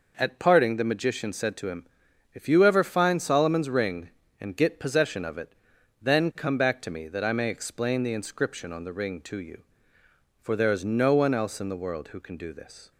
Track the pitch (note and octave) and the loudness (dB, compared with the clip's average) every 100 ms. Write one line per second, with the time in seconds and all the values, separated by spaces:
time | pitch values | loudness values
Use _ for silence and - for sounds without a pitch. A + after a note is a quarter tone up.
0 | _ - C3 _ F3+ F3 A#2 A2+ A2+ G#2+ | _ -4 -4 _ 6 8 6 0 -2 0
1 | B2+ - A2 - A2 - G2+ F2 - _ | -2 -2 -8 -4 -6 -4 -8 -8 -14 _
2 | _ _ _ - - D#3+ G3+ G3 F3 F3+ | _ _ _ -12 2 6 8 6 2 2
3 | F3+ F3 - C#3+ D#3 D#3+ C#3 B2+ G#2+ F2 | 2 2 2 4 4 2 0 0 0 -4
4 | F2 _ _ _ G2+ F#2 E3 - C#3+ D3 | -12 _ _ _ -10 0 0 0 -2 0
5 | D3+ G2 E2 D#2+ - _ _ _ _ _ | 0 -4 -6 -8 -12 _ _ _ _ _
6 | A#2 D3+ E3 - C#3 C3+ C3 B2 - D#2+ | 0 2 2 -2 -4 0 0 -2 -8 -10
7 | D#2+ G2 G#2+ A#2 A#2 G2 - - A#2+ B2+ | -8 -4 -2 -2 -4 -6 -12 -6 -2 -2
8 | B2 A2 G#2 - C3+ - F2 E2+ F2 F2+ | -2 -4 -8 -4 -4 -4 -12 -10 -10 -6
9 | G2+ F2 - G#2 E2 - _ _ _ _ | -6 -8 -10 -10 -10 -16 _ _ _ _
10 | _ _ _ _ - G#2+ A2 G2 G2 A2+ | _ _ _ _ -4 0 2 2 0 2
11 | C3 C#3+ C#3 B2 G#2+ - G2 F#2 F#2 E2 | 4 4 2 0 -4 -6 -8 -6 -6 -8
12 | D2+ F#2+ - E2+ E2+ D2+ - - - | -10 -16 -12 -12 -10 -12 -18 -20 -20